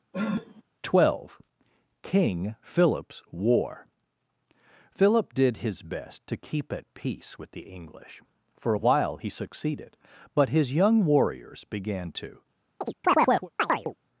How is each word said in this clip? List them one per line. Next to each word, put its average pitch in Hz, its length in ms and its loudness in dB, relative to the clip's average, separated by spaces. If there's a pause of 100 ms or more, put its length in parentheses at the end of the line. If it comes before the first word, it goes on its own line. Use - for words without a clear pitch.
(800)
Twelve, - 600 2 (640)
KING 107 580 0
PHILIP'S - 720 0
WAR 90 560 0 (1040)
Philip 208 420 2
did 127 240 4
his 104 240 -4
best 82 440 -10
to 110 100 -4
keep - 340 -6
at - 240 -8
peace - 440 -8
with - 140 -14
the - 160 -14
English. 87 540 -16 (360)
For 113 160 0
a 107 40 2
while 107 420 2
he 101 140 -6
succeeded. - 680 -8 (360)
But 135 160 4
his 135 240 2
young 208 320 4
warriors 98 600 0
began 95 480 -4
to. - 280 -14 (1800)